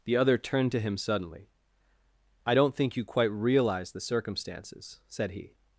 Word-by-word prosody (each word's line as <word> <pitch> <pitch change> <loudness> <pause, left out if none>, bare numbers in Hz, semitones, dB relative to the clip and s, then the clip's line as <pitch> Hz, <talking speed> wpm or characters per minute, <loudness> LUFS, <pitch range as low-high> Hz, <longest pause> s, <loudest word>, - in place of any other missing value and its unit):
The 120 +2 +2
other 130 0 +5
turned 130 +2 0
to 125 - +1
him 105 -3 -3
suddenly. 95 -5 -4 1.0
"I 120 +1 +3
don't 135 +1 +5
think 135 -3 -1
you 120 - -2
quite 115 0 +1
realize 110 -5 +1
the 95 - -12
circumstances," 110 -4 -6
said - - -5
he. - - -14
115 Hz, 165 wpm, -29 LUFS, 105-125 Hz, 1.0 s, other